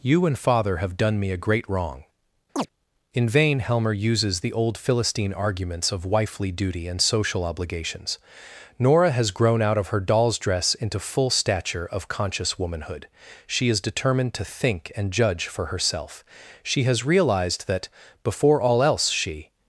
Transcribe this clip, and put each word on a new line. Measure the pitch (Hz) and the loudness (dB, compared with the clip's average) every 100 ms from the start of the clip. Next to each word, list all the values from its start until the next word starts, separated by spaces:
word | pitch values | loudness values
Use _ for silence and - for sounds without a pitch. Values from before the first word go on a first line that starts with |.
You | 123 165 | 2 2
and | 180 127 | 2 0
father | - 117 104 85 | 2 2 0 -2
have | 95 90 | -4 0
done | 107 107 | 0 0
me | 98 | -2
a | 92 | -2
great | 107 110 - | 0 0 0
wrong." | 95 85 65 - _ _ _ _ 285 208 _ _ _ _ | -4 -4 -8 -20 _ _ _ _ -6 -6 _ _ _ _
In | 123 117 | 0 2
vain | 131 156 139 | 4 4 2
Helmer | 123 120 110 | 0 0 0
uses | 104 110 110 107 90 | 0 2 2 0 -2
the | 117 | -4
old | 107 117 - | -2 -2 -2
philistine | - 120 110 - 101 | 0 0 0 -2 -4
arguments | 92 104 92 90 85 - | -2 -2 -2 -6 -4 -4
of | 95 | -4
wifely | 92 107 107 - 98 | 0 0 0 -2 -4
duty | 90 95 85 85 | -2 -2 -2 -6
and | 90 | -2
social | - 113 101 98 85 | 0 2 0 -2 -2
obligations. | 82 85 87 80 - - - _ - - - - - | -4 -6 -6 -8 -8 -10 -10 _ -20 -20 -20 -20 0
Nora | 123 160 180 | 4 6 4
has | 123 110 | 2 0
grown | - 117 113 | 2 4 4
out | 107 107 | 2 0
of | 95 | 0
her | 107 | -2
doll's | 92 110 117 107 | 2 4 4 0
dress | - 92 - | 0 0 0
into | - 107 101 | -2 -4 -4
full | - - 131 | -4 0 0
stature | - - 95 - 87 85 | 0 0 -2 -2 -8 -6
of | 92 - | -6 -6
conscious | - 101 - 90 - | -4 -4 -2 -4 -4
womanhood. | 90 82 76 76 - _ - - - | -6 -6 -8 -12 -12 _ -20 -20 -6
She | - 123 | 0 2
is | 107 | 2
determined | 113 - 135 131 127 | 0 -2 0 2 0
to | - | -4
think | 98 - 135 90 - | -10 -2 0 0 -6
and | - 101 | -4 -2
judge | 92 110 85 - | 2 2 2 -6
for | - 85 | -6 -6
herself. | 92 - 82 76 - _ - - - | -2 -4 -4 -10 -16 _ -20 -20 -14
She | - 147 | -4 0
has | 127 117 123 | 2 0 2
realized | 185 156 98 90 - - | 4 4 2 0 -4 -4
that, | 92 - - - _ - | -4 -4 -18 -20 _ -6
before | - 147 147 | 2 4 6
all | 123 120 | 4 4
else, | 147 113 - | 4 2 0
she | - 95 78 - _ | -2 -4 -8 -14 _